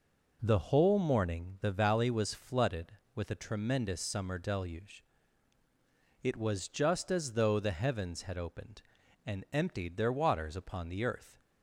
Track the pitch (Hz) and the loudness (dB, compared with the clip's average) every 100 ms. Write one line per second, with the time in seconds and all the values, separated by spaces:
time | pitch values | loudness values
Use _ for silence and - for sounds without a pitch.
0 | _ _ _ _ 107 104 - 139 180 208 | _ _ _ _ 2 2 4 4 6 4
1 | 165 120 87 82 90 95 107 95 107 110 | 4 4 2 -2 -8 -4 -4 2 4 4
2 | 120 113 101 - - 127 110 82 82 - | 2 0 -2 -6 -4 0 2 0 -10 -16
3 | _ - 101 104 - 107 110 135 101 87 | _ -8 -6 -6 -4 -4 0 0 -2 -4
4 | - 104 92 92 95 101 90 82 104 - | -4 -4 -4 -4 -2 -2 -4 -8 -12 -20
5 | _ _ _ _ _ _ _ _ _ _ | _ _ _ _ _ _ _ _ _ _
6 | _ _ 127 120 110 101 - - 147 175 | _ _ -4 0 -2 -2 -4 0 2 2
7 | - 180 143 110 110 104 104 82 127 110 | 0 -2 0 2 4 4 2 0 -2 -2
8 | 90 85 - 87 85 - - 110 _ _ | -4 -6 -8 -6 -6 -8 -16 -18 _ _
9 | _ _ - 98 - 143 180 - 87 90 | _ _ -8 -8 -2 -2 -2 -4 -6 0
10 | 113 131 156 87 78 87 - 92 85 92 | 0 2 0 0 -2 -8 -8 -8 -6 -2
11 | 120 - - - _ _ | -2 -4 -14 -20 _ _